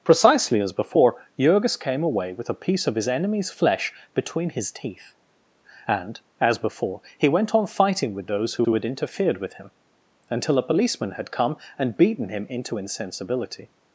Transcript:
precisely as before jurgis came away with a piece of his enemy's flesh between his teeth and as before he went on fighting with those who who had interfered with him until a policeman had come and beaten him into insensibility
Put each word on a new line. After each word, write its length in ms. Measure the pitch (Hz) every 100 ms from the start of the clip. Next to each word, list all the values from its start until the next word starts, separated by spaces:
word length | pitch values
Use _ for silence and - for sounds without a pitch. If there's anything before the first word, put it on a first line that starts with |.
precisely 560 | - 160 226 294 - 110
as 140 | 98
before 500 | - - 175 123 - - -
jurgis 400 | 135 202 233 -
came 260 | - 131
away 300 | 165 107 92
with 160 | 95 -
a 60 |
piece 320 | 135 - 190 -
of 80 |
his 120 | 110 107
enemy's 440 | 127 196 214 185
flesh 420 | - 143 98 - - -
between 360 | - - 165 170
his 220 | 123 101
teeth 420 | - 117 92 - _ _ _ _ _ _ - -
and 340 | 101 92 113 _ _
as 180 | 113 117
before 440 | 107 - 107 92 - _
he 100 | 147
went 260 | 165 214
on 140 | 220 196
fighting 480 | - 196 185 123
with 120 | 98 95
those 280 | 104 113
who 120 | -
who 120 | 117
had 100 | 110
interfered 540 | 117 135 131 - 190 95
with 160 | 95
him 180 | - 98 _ _ _ _ _ _
until 280 | 120 - 135
a 40 |
policeman 500 | 127 165 240 - 104
had 200 | - 95
come 240 | - 123 151 - -
and 180 | 131 107
beaten 320 | 196 214 101
him 180 | 104 101
into 300 | 127 123 110
insensibility 920 | 98 - 95 - 95 123 104 - - _ _